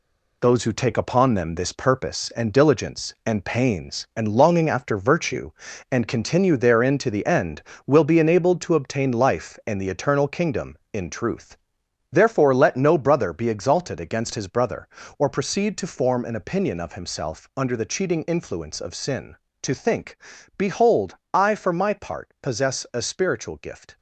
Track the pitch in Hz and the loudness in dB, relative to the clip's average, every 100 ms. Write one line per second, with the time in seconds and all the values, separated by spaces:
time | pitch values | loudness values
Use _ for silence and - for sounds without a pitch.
0 | _ _ _ _ 123 123 113 107 123 107 | _ _ _ _ 2 2 0 -2 -2 -2
1 | 95 123 131 104 82 85 90 - 131 131 | 0 2 4 2 -2 -4 -6 -2 0 0
2 | - - - - 113 135 156 123 82 64 | -2 -6 -8 -4 0 4 4 4 -2 -8
3 | - - - 107 - 113 127 90 71 - | -12 -8 -4 -2 -2 0 0 0 -6 -14
4 | - - 107 107 156 175 160 117 - 107 | -10 -6 -2 4 6 6 2 -2 -2 0
5 | 101 165 - - 67 _ - - - 127 | 2 2 0 -6 -10 _ -20 -18 -4 -2
6 | 113 120 107 165 190 139 120 113 127 139 | 0 -4 0 2 2 4 4 4 4 0
7 | 127 101 - 170 87 76 - - - 147 | -2 -2 0 0 -2 -8 -16 -14 4 4
8 | 147 165 156 175 175 175 - 160 135 143 | 6 4 6 4 4 0 0 0 0 -2
9 | 135 117 127 87 - - - 101 95 90 | 0 2 2 0 -6 -12 -6 -4 -4 -4
10 | - 143 143 - 175 101 67 - _ 104 | 0 0 0 -2 -2 -2 -6 -14 _ -8
11 | 82 - 117 80 - - _ _ _ _ | -8 -4 -4 -6 -12 -20 _ _ _ _
12 | _ 151 220 - 147 127 160 120 143 170 | _ 4 4 6 4 6 4 4 2 4
13 | 131 143 95 80 117 107 127 170 - 82 | 4 2 0 -2 -4 -2 0 0 -2 -10
14 | 85 113 113 120 95 120 123 76 - - | -6 -6 -6 -8 -4 -2 -2 -4 -14 -20
15 | - - 139 147 139 - 208 - 175 - | -20 -4 -2 -2 -4 -2 -4 -4 -12 -2
16 | 127 123 117 113 - 190 170 85 85 - | 0 0 -4 -8 -4 -2 -2 -4 -8 -10
17 | 87 - 80 80 _ - 131 120 107 - | -10 -8 -8 -8 _ -6 -4 -4 -4 -4
18 | 190 165 - 170 - 90 76 - - - | -2 -4 -2 -6 -4 -10 -8 -10 -10 -8
19 | - 120 62 - _ _ - 131 - 139 | -6 -6 -8 -20 _ _ -6 -2 -2 -2
20 | - - - - - - 196 - 233 156 | -6 -20 -20 -20 -20 -4 -4 2 4 4
21 | 95 - _ 180 202 208 190 170 202 202 | -2 -10 _ 0 2 0 -2 -2 -2 -4
22 | - 76 - _ 139 104 135 131 - 120 | -8 -10 -12 _ -6 -2 -2 -2 -6 -6
23 | 110 - 185 123 - 78 69 - - - | -6 -2 -2 -2 -6 -12 -14 -16 -20 -20